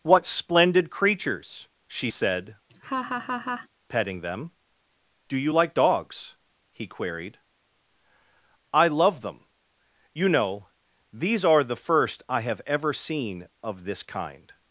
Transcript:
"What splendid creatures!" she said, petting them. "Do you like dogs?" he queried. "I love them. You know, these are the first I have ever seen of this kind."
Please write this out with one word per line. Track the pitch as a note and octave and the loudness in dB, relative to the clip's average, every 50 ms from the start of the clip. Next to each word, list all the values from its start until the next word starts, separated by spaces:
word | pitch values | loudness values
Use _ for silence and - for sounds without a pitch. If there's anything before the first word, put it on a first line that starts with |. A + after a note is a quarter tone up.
| _ | _
"What | D#3 F#3 F3+ F3+ | 6 6 6 6
splendid | - - - - - E3+ E3+ F3 F3+ F3 F3+ E3+ D3+ | 0 -2 -2 -2 4 6 6 6 8 6 2 2 0
creatures!" | - - G3 G3+ G#3 F3+ - C#3 G#2 D#2 - - - - - _ _ _ _ | -4 0 0 0 0 0 -2 -4 -4 -4 -8 -16 -18 -18 -20 _ _ _ _
she | _ - - - | _ -8 -6 -6
said, | A#2 - - A2+ G2+ F#2 F2+ F#2+ G#2 G#2 _ _ _ - _ - - C4 C4 A#3+ - B3 B3 A#3+ - B3+ A#3+ - B3+ A#3+ - - _ _ _ _ | -4 -2 -2 -2 0 -2 -2 -6 -12 -20 _ _ _ -20 _ -12 -8 -8 -8 -6 -6 -10 -10 -8 -8 -8 -8 -6 -8 -10 -10 -10 _ _ _ _
petting | _ - A#2 G#2 G2 F#2 F2+ | _ -2 -2 -2 -2 -6 -6
them. | E2+ F2 F2+ G#2 C#3+ E3+ _ _ _ _ _ _ _ _ _ _ _ _ _ _ _ _ | -6 -6 -6 -8 -10 -12 _ _ _ _ _ _ _ _ _ _ _ _ _ _ _ _
"Do | C3+ | -6
you | C3 C#3 D3+ | -2 -2 2
like | D#3 D#3+ E3+ D#3+ _ | 2 2 2 2 _
dogs?" | C3+ C3+ E3+ E3 F#2+ D#2 _ - - - - - _ _ _ _ _ _ _ | 4 4 4 4 2 -2 _ -14 -16 -16 -16 -20 _ _ _ _ _ _ _
he | _ - A2 | _ -12 -12
queried. | F#2 - - G#2+ F2+ E2+ E2 E2+ - - _ _ _ _ _ _ _ _ _ _ _ _ _ _ _ _ _ _ _ _ _ _ _ _ _ _ _ | -12 -8 -8 -6 -6 -6 -8 -10 -12 -16 _ _ _ _ _ _ _ _ _ _ _ _ _ _ _ _ _ _ _ _ _ _ _ _ _ _ _
"I | - D3+ E3+ | 2 4 4
love | E3+ D3+ D3+ E3+ G3+ F#3 C3+ | 4 4 4 2 2 2 0
them. | A2+ G2 C#2+ A#1+ _ _ _ _ _ _ _ _ _ _ _ _ _ _ _ | -12 -12 -12 -14 _ _ _ _ _ _ _ _ _ _ _ _ _ _ _
You | D3+ F3+ F#3+ | -2 0 2
know, | E3 C3 A2 F#2+ G2 G#2 - _ _ _ _ _ _ _ _ _ | 4 2 2 0 -4 -8 -12 _ _ _ _ _ _ _ _ _
these | - A2 D3+ G3+ A#3 G3+ E3+ | -8 -4 -2 0 0 2 4
are | E3+ D#3+ D3+ C3+ | 6 6 6 4
the | A#2+ B2 | 2 -4
first | - - - E3 D#3 C3 A2 - - - - | -6 0 2 2 2 2 0 -4 -12 -6 -4
I | C3 A#2+ | -4 -2
have | A2 A#2+ G#2+ - - | -2 -2 -6 -6 -4
ever | - D3 D3 D3 D3+ C#3 | -4 -4 -2 -2 -4 -4
seen | - - - D#3+ D3+ B2+ G#2+ F#2 F2 F2 - _ _ | -4 -6 -6 -4 -4 -4 -6 -8 -10 -12 -16 _ _
of | - A2+ G2 F#2 F2 | -10 -10 -10 -8 -8
this | G2 G2 - - | -8 -8 -8 -10
kind." | - - G2+ E2+ D2+ C#2 C#2 _ _ - _ _ _ | -10 -8 -8 -8 -8 -10 -16 _ _ -20 _ _ _